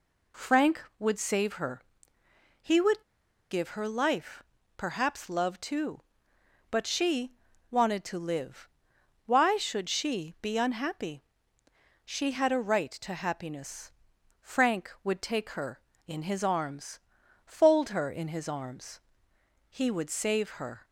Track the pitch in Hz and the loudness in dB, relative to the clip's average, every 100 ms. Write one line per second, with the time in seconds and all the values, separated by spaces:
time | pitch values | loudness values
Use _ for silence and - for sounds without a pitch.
0 | _ _ _ - - 262 294 320 - _ | _ _ _ -16 4 6 6 2 -8 _
1 | 214 208 - 202 208 - 143 127 _ _ | -2 0 0 0 0 -2 -6 -6 _ _
2 | _ _ _ _ _ _ - 330 392 427 | _ _ _ _ _ _ 4 6 6 2
3 | _ _ _ _ _ 180 165 214 214 220 | _ _ _ _ _ -2 -2 -4 -4 0
4 | 294 214 - - - _ _ - 185 165 | 2 0 -4 -20 -20 _ _ -6 -6 0
5 | 269 - - 175 180 190 - 294 294 - | -2 -2 -4 0 0 -2 -6 -4 -4 -8
6 | _ _ _ _ _ _ _ 226 220 - | _ _ _ _ _ _ _ -4 -2 0
7 | 349 269 254 _ _ _ _ 240 226 208 | 0 0 -4 _ _ _ _ 2 2 0
8 | - 180 170 165 131 131 - _ _ _ | -4 -8 -2 -4 -4 -14 -20 _ _ _
9 | _ _ - 247 339 415 - 214 180 - | _ _ 2 4 4 2 -2 -4 -2 -2
10 | 302 226 160 - 214 220 247 226 285 - | -2 -4 -6 -8 -2 0 0 0 -6 -6
11 | 180 147 _ _ _ _ _ _ _ _ | -10 -10 _ _ _ _ _ _ _ _
12 | - - 277 254 262 262 202 214 143 - | -12 -2 -2 0 2 2 2 0 0 -10
13 | - 170 185 165 165 147 139 - - _ | -10 -4 -4 -4 -8 -10 -12 -14 -18 _
14 | _ _ _ _ - - 254 202 - - | _ _ _ _ -4 4 4 2 -6 -6
15 | 196 185 - 226 220 - 135 - _ _ | -2 -2 -2 -4 -4 -8 -8 -8 _ _
16 | - 156 160 196 196 175 147 143 - - | -10 -8 -4 0 2 0 -2 -8 -14 -18
17 | _ _ _ _ - - 311 311 285 196 | _ _ _ _ -20 6 8 8 2 -2
18 | 143 - 160 165 156 147 127 135 - - | -2 -4 -6 -4 -4 -6 -6 -12 -16 -18
19 | _ _ _ _ _ _ _ - 254 185 | _ _ _ _ _ _ _ -2 0 0
20 | 151 - 214 214 208 - 127 117 _ | -2 -2 0 0 0 -6 -8 -8 _